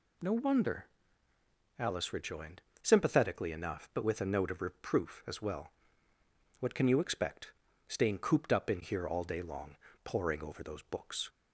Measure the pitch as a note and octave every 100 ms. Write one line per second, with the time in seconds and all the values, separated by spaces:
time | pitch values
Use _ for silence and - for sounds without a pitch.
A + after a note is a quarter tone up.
0 | _ _ F3 A3+ C#4 C4+ E3 - - _
1 | _ _ _ _ _ _ _ - A#2 F2+
2 | - F2+ - D#2+ D#2 F2+ _ _ - G#3+
3 | - D3 G#2+ - F2 D#2+ E2+ D#2 - B2+
4 | G#2+ G#2+ F#2+ G2 F#2 F#2 F2+ _ - D3
5 | E2 - - - G#2+ D#2+ D2 _ _ _
6 | _ _ _ _ _ _ B2+ - C3 C3
7 | F3 - D2+ - - _ _ _ _ -
8 | A2+ G2 - D3+ - G#2 - F#2 - F#2+
9 | E2 E2+ E2+ E2+ F2 C#2+ D2 D2 - -
10 | - A2 E2+ D2+ D#2 - - D2+ - -
11 | - - - _ _